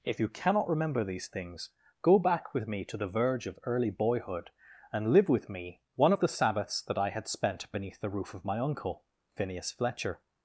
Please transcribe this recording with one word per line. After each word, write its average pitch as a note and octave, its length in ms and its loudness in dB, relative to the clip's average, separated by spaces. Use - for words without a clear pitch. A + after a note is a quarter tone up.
If A#2+ 160 -2
you A2 80 2
cannot G3+ 400 0
remember D#3 360 0
these F#2 240 -4
things, F2 420 -8
go F#3 160 8
back F3 360 0
with A2+ 140 -2
me G2+ 180 -4
to - 120 -8
the G2+ 100 -4
verge A#2 380 0
of F2+ 180 -8
early A#2+ 280 0
boyhood, G#2+ 580 -2
and G#2+ 220 0
live F#3+ 160 8
with A#2+ 200 2
me F2+ 320 -10
one D#3 160 6
of G3 100 4
the C3 80 4
Sabbaths G#2 540 0
that G2+ 160 -4
I G2+ 120 0
had A2 180 -6
spent - 440 -2
beneath G2 280 -8
the G#2 100 -4
roof G2 240 -6
of F#2 100 -12
my G2+ 140 -2
uncle, B2 460 -4
Phineas F#2 380 -6
Fletcher. A#2 480 -4